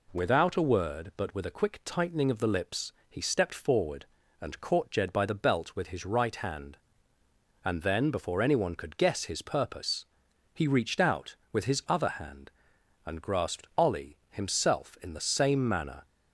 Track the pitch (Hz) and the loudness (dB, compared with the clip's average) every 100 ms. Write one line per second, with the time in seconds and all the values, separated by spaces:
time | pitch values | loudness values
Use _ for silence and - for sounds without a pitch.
0 | - 85 90 139 175 185 156 107 82 73 | -8 -4 2 4 4 2 4 4 2 -6
1 | 85 - 98 98 90 - 208 - - - | -10 -6 -4 -4 -6 -2 -2 -2 -6 -2
2 | 175 165 135 110 117 95 - - - _ | -2 0 0 2 0 0 -2 -8 -10 _
3 | _ - - - 180 - - 120 80 71 | _ -8 -2 0 0 0 2 2 2 -6
4 | - _ _ _ 76 - - 175 - - | -14 _ _ _ -10 -10 0 0 2 -2
5 | 95 104 101 101 135 90 82 - 92 90 | 0 0 0 0 2 0 -2 -8 -6 -8
6 | 90 113 120 - 98 76 71 76 _ _ | -2 0 0 -2 -6 -6 -12 -18 _ _
7 | _ _ _ _ _ _ 95 87 92 101 | _ _ _ _ _ _ -4 0 2 2
8 | 151 113 - 90 123 135 92 85 78 - | 2 0 -2 0 4 4 2 -4 -10 0
9 | 175 - - 82 - 147 127 - - - | 2 2 -6 -8 -4 -2 -2 -4 -6 -6
10 | - _ _ _ _ - 151 135 113 - | -8 _ _ _ _ -2 2 4 2 2
11 | 175 78 - - _ 107 127 139 - 170 | 2 2 -6 -20 _ -2 2 -2 0 0
12 | 131 - 71 67 67 _ _ _ _ _ | 0 -2 -10 -12 -18 _ _ _ _ _
13 | - 80 - 95 82 - - - 165 85 | -8 -8 -2 0 0 -4 -4 2 4 2
14 | 69 - _ - 98 - 175 87 - - | -6 -18 _ -6 -4 0 2 0 -4 -14
15 | 92 78 - - 139 139 123 90 71 69 | -12 -6 -4 2 2 2 2 0 -2 -12
16 | - _ _ | -18 _ _